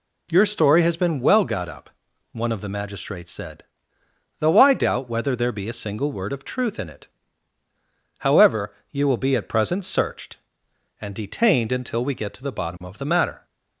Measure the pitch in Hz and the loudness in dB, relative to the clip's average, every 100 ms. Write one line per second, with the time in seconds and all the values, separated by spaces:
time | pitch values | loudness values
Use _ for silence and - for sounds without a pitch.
0 | _ _ _ 170 208 - 147 165 165 170 | _ _ _ 2 2 4 4 6 4 2
1 | 175 147 131 214 139 98 87 73 - _ | -2 2 4 4 2 -2 -4 -10 -16 _
2 | _ _ _ 113 117 107 101 101 101 101 | _ _ _ -4 -2 -2 -4 -4 -6 -8
3 | - 92 85 - 85 76 _ _ _ _ | -8 -8 -8 -10 -10 -10 _ _ _ _
4 | _ _ _ _ 156 185 277 220 110 107 | _ _ _ _ 2 6 6 4 2 0
5 | 131 117 117 120 123 104 101 - 107 107 | -2 -4 -2 0 -2 -2 -6 -6 -6 -2
6 | 143 107 98 135 - - 247 - 85 69 | -4 -4 -6 -6 -8 -4 -4 -4 -8 -10
7 | - _ _ _ _ _ _ _ _ _ | -20 _ _ _ _ _ _ _ _ _
8 | _ _ 139 151 202 110 101 _ _ 139 | _ _ 2 6 6 4 -6 _ _ -2
9 | 143 117 135 123 - 113 107 196 180 - | 0 2 2 0 0 0 0 -2 -2 0
10 | 87 - - - _ _ _ _ _ _ | -2 -4 -16 -18 _ _ _ _ _ _
11 | 104 98 101 - 233 135 113 127 123 117 | -8 -6 -8 0 2 2 0 -2 -2 -2
12 | 127 131 104 - 135 - 85 87 90 98 | -2 -4 -6 -6 -8 -4 -6 -6 -12 -8
13 | 139 170 110 - _ _ _ _ | 0 0 0 -4 _ _ _ _